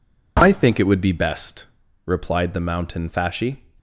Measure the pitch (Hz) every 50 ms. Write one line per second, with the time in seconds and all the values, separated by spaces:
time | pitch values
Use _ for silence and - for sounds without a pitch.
0 | _ _ _ _ _ _ _ - 165 190 196 - - 123 107 - 101 95 101 92
1 | 92 95 87 80 - - - - - - - - - _ _ _ _ _ _ _
2 | _ - 90 85 - - 82 87 90 87 95 90 87 85 85 87 87 85 - 87
3 | 85 82 - 87 87 87 - - 113 127 139 - _ _ _ _